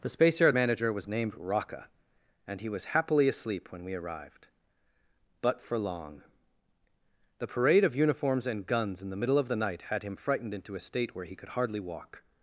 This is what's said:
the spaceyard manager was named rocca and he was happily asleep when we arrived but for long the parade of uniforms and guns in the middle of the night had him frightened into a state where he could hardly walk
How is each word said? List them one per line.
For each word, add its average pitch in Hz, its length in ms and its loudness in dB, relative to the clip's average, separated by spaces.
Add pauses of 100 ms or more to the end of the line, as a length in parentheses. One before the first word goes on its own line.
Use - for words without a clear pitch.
the 127 80 -4
spaceyard 165 460 6
manager 120 400 4
was 98 160 -4
named 110 280 -2
rocca 87 520 -4 (580)
and 101 140 -8
he 110 80 -6
was 101 180 -6
happily 151 420 4
asleep 107 440 -4
when 87 120 -10
we 92 100 -6
arrived 82 520 -10 (920)
but 123 200 0
for - 160 -4
long 85 460 -6 (1160)
the 120 80 -6
parade 151 380 4
of 127 120 0
uniforms 135 500 2
and 107 200 -4
guns 101 360 -2
in 98 80 -6
the 95 60 -6
middle 120 220 2
of 127 100 -2
the 120 80 -2
night 101 260 -2
had 104 200 -4
him 98 140 -8
frightened 120 380 -4
into 98 200 -8
a 90 60 -6
state - 340 -4
where 92 100 -8
he 90 120 -12
could - 140 -16
hardly 110 300 -2
walk 85 420 -12 (200)